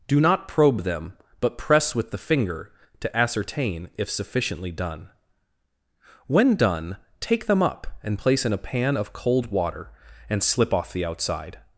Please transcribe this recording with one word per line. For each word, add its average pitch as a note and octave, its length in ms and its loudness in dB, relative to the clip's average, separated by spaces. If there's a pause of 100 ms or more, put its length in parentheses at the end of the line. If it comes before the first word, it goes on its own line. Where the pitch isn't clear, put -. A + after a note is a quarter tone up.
Do C#3+ 120 4
not E3+ 280 2
probe C#3 340 4
them, E2+ 360 -4 (220)
but - 180 0
press - 380 2
with A#2 160 -2
the G#2 60 -6
finger F#2+ 540 -2 (280)
to - 160 -6
ascertain A2 840 -2
if G2+ 120 -4
sufficiently F#2 640 -4
done. E2+ 380 -8 (1160)
When A3+ 280 6
done, F2 420 0 (220)
take A3+ 260 -2
them F#3+ 180 4
up - 240 -2 (160)
and G#2 160 -2
place C3 280 2
in A2 80 0
a G2 40 0
pan B2+ 400 -2
of G#2 160 -4
cold B2 340 0
water, E2+ 440 -4 (380)
and G2+ 140 0
slip - 300 2
off F2 200 -2
the F2 120 -2
outside. E2 540 -6 (180)